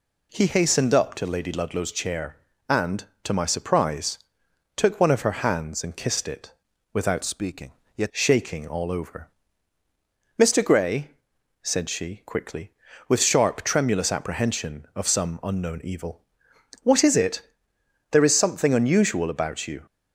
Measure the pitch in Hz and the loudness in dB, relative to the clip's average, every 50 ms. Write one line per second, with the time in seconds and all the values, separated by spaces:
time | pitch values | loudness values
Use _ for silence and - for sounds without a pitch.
0 | _ _ _ _ _ _ - - 208 175 - 190 175 160 - 147 135 123 135 131 | _ _ _ _ _ _ 0 0 0 2 4 2 2 4 2 2 2 4 4 4
1 | - - - - - 90 87 90 80 90 71 85 85 82 - 87 87 - - - | 2 2 -4 -8 -6 -4 -4 -4 -4 -4 -4 -4 -6 -4 -4 -4 -4 -4 -6 -6
2 | - 95 87 82 78 73 - _ _ _ _ _ _ - 139 120 90 85 92 104 | -6 -4 -4 -6 -6 -10 -12 _ _ _ _ _ _ 0 0 0 0 -2 -4 -6
3 | - _ _ _ _ - 101 92 85 - - - - - 185 165 101 78 76 73 | -8 _ _ _ _ -4 -2 -2 0 -2 -4 -6 0 2 2 2 2 0 -2 -4
4 | - - - - _ _ _ _ _ _ _ _ _ _ _ - - 202 202 - | -6 -8 -8 -8 _ _ _ _ _ _ _ _ _ _ _ 0 0 0 2 4
5 | 180 160 139 120 - 113 101 - - 120 92 82 80 78 78 - - 87 87 - | 4 4 4 2 2 -2 -2 0 -2 0 0 -2 -4 -8 -10 -8 -10 -10 -10 -6
6 | - - - - - 80 69 65 - - _ _ _ _ _ _ _ _ _ 107 | -4 -4 -4 -4 -6 -8 -10 -10 -14 -20 _ _ _ _ _ _ _ _ _ -2
7 | - 101 92 82 - - - - 104 92 - - 73 67 _ _ _ _ _ - | 0 0 -2 -2 -4 -8 -6 -6 -8 -8 -8 -10 -18 -18 _ _ _ _ _ -6
8 | 104 - - - - - 139 117 - - - 80 73 73 73 87 87 87 90 87 | -6 -4 -2 -2 2 4 4 4 2 -4 -10 -10 -10 -8 -6 -6 -4 -2 -4 -4
9 | 80 - - - 80 _ _ _ _ _ _ _ _ _ _ _ _ _ _ _ | -6 -8 -12 -18 -18 _ _ _ _ _ _ _ _ _ _ _ _ _ _ _
10 | _ _ _ _ _ _ _ - 226 220 - 226 220 - 147 110 92 85 101 139 | _ _ _ _ _ _ _ 4 4 4 4 2 4 4 4 4 4 2 -2 -4
11 | 147 - _ _ _ _ _ _ _ _ _ _ _ - - 92 87 85 - - | -6 -8 _ _ _ _ _ _ _ _ _ _ _ -4 -4 -4 -4 -4 -8 -8
12 | 87 85 95 - _ - - - - - - 82 101 - _ _ _ - - - | -8 -10 -10 -14 _ -6 -6 -6 -6 -6 -10 -10 -12 -12 _ _ _ -20 -20 -20
13 | - _ 123 117 - - - 143 117 92 - - - - - 156 139 123 107 92 | 0 _ 2 2 2 2 4 4 4 4 0 -4 -8 -2 0 0 2 2 0 0
14 | 90 - 98 - - - 87 - 117 117 - - - 80 76 76 78 _ _ 101 | 0 -2 -4 -4 -4 -6 -2 0 0 0 0 -4 -6 -8 -10 -12 -16 _ _ -6
15 | 101 - - - 87 87 82 82 - 98 98 92 90 85 82 82 - 95 90 87 | -2 -2 0 0 -2 -4 -6 -6 -6 -4 -4 -2 -4 -4 -6 -6 -8 -8 -8 -8
16 | - 85 - _ _ _ _ _ _ _ _ _ _ _ - _ _ 240 262 262 | -8 -10 -12 _ _ _ _ _ _ _ _ _ _ _ -20 _ _ 2 4 6
17 | - 302 240 - - - - - _ _ _ _ _ _ _ _ _ _ _ _ | 4 4 4 4 2 0 -4 -8 _ _ _ _ _ _ _ _ _ _ _ _
18 | _ _ - 151 147 147 - - - 185 - - - 147 131 117 120 123 165 208 | _ _ 4 6 6 6 4 4 2 0 0 0 2 2 4 4 2 4 4 2
19 | 208 - - 90 85 82 78 76 80 80 - - - - 76 64 - _ _ _ | 2 2 0 -2 -2 -2 -2 -4 -4 -4 -6 -8 -10 -10 -10 -12 -14 _ _ _
20 | _ _ | _ _